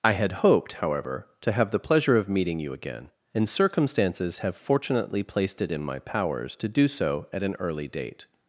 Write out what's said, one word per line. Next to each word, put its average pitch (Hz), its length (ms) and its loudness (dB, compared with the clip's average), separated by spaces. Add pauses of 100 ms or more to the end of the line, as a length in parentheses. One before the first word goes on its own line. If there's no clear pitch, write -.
I 110 100 4
had 98 180 0
hoped, 113 420 4
however, 71 540 -4 (140)
to 117 100 0
have 104 200 2
the 107 80 0
pleasure 147 380 4
of 101 100 2
meeting 90 320 0
you 73 140 -6
again, 62 380 -10 (220)
and 110 140 2
circumstances 104 920 0
have 92 160 -4
fortunately 123 680 0
placed 98 400 -2
it 87 100 -2
in 76 120 -4
my 67 160 -6
powers 69 580 -4
to 113 120 -4
do 143 200 2
so 76 440 -2
at 95 100 -4
an 98 180 -2
early 78 260 -4
date. 65 400 -10 (220)